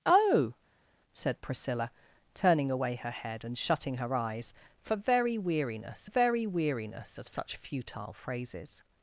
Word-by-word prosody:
"Oh," 400 +3 +6 0.6
said - - +1
Priscilla, - - +1 0.4
turning 160 -8 +4
away 130 -2 -1
her 120 -1 -6
head 115 -2 -7
and 120 +1 -5
shutting 140 -5 +1
her 125 +1 -3
eyes 115 -2 0 0.3
for 220 - -1
very 240 +2 +3
weariness 155 - -1
very 235 +1 +3
weariness 150 - -2
of - - -11
such - - -4
futile 115 -5 -8
phrases. 120 -9 -2
135 Hz, 135 wpm, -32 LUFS, -, 0.6 s, Oh